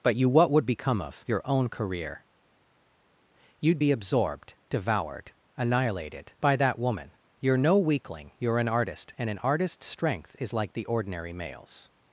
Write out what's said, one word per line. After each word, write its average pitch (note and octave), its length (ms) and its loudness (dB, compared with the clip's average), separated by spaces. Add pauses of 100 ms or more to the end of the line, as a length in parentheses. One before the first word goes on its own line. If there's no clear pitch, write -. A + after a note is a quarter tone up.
But A#2+ 120 2
you B2+ 140 4
what D#3 220 6
would D3 140 4
become A#2 360 0
of C#2+ 260 -10
your G#2+ 180 0
own C3 240 2
career? F2 560 -6 (1300)
You'd D#3 200 2
be C#3+ 140 2
absorbed, G#2 640 0 (140)
devoured, F#2+ 640 -2 (240)
annihilated A2+ 800 -2
by C#3+ 180 4
that C3 220 0
woman. G#2 320 -2 (300)
You're C3 160 2
no D#3 200 4
weakling, C3+ 640 -2
you're A#2 200 0
an A#2 100 0
artist A2 500 -2
and A#2 100 -2
an G#2 100 -4
artist's D#3 480 -2
strength A#2+ 520 -4
is A#2+ 140 -6
like G#2+ 200 -2
the A2+ 120 -6
ordinary F#2+ 480 -4
male's. - 580 -10 (220)